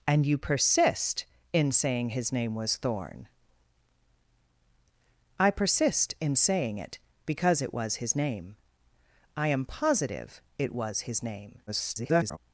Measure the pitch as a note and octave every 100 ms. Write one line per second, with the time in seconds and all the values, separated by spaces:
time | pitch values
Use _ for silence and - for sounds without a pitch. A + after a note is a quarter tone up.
0 | - D3+ C#3+ D3 - C#3 - - E4+ -
1 | - - - _ _ E3+ C#3+ C3 C#3+ B2
2 | A#2+ A#2+ A#2 B2+ A#2 A2 A2 - C3 G#2+
3 | E2 B1 - _ _ _ _ _ _ _
4 | _ _ _ _ _ _ _ _ _ _
5 | _ _ _ - G3 G3 G3 - D#4 -
6 | - - D3+ C3+ - F#3+ B2 G#2 - -
7 | _ _ - D3 F3+ D#3+ C3+ A#2+ A2 -
8 | A#2+ C#3+ D3 G#2 F2 G#2+ _ _ _ _
9 | _ _ _ - D3+ C3+ C3 - D#4 B3
10 | C#3 D#2 A1+ - _ - C#3 A#2+ A2 G#2
11 | - A2+ A#2 G2+ G#2 - - G#2+ - -
12 | A#2+ E3 C3 - _